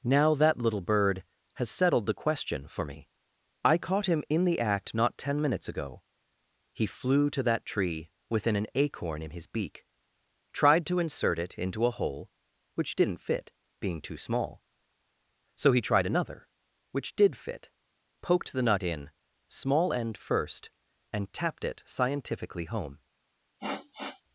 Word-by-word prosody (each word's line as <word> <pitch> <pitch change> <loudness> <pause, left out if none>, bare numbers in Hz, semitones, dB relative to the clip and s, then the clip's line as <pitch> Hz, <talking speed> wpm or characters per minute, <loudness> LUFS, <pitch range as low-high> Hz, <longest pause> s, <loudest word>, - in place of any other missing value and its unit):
Now 145 +5 +5
that 155 +1 +5
little 115 -4 0
bird 100 -1 +2 0.3
has 120 - +1
settled 175 - +4
the - - +1
question 150 - -2
for - - -4
me. - - -13 0.6
I 160 - +7
caught 190 +3 0
him 165 -4 +2
in 165 +4 +3
the 175 -2 +2
act 105 -2 0
not 115 +2 +2
ten 140 +2 -1
minutes 150 -5 0
ago. 70 -2 -7 0.7
He 110 - 0
flew 140 +7 +2
to 140 -2 -1
that 115 -2 +1
tree 85 -5 -2 0.2
within 110 -1 +1
an 100 +1 0
acorn 90 - -1
in 80 - -8
his 85 +1 -3
beak, 105 -7 -6 0.7
tried 150 +3 +6
to 180 +1 +1
insert 155 - +2
it 85 +1 -5
into 95 +6 0
a - - +3
hole, 70 - -5 0.5
which - - 0
didn't - - +2
fit, - - -3 0.3
being 85 -4 -3
too - - -8
small; - - -3 0.9
so 140 - +6
he 125 - +5
tried - - +3
another, - - -2 0.4
which - - -3
did 405 -1 +6
fit, 485 - -11 0.5
poked 175 -1 +1
the 130 - -1
nut 105 -5 +3
in, 75 -5 -4 0.4
small 150 +6 +2
end 115 -3 -2
first, - - -2 0.4
and 100 -2 -4
tapped - - -2
it - - -4
scientifically 125 -9 -1
home. 85 -8 -6
120 Hz, 155 wpm, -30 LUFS, 95-145 Hz, 0.9 s, I